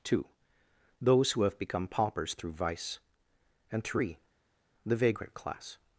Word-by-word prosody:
Two, - - +1 0.7
Those 130 +1 +7
who 110 - +2
have 100 -3 +1
become 90 +1 -3
paupers 105 +3 0
through 85 -1 -8
vice; 85 +1 -3 0.7
and 110 0 -3
three, - - -1 0.7
The 115 +2 +3
vagrant 115 -2 +2
class. - - -9
110 Hz, 130 wpm, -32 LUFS, 90-115 Hz, 0.7 s, Those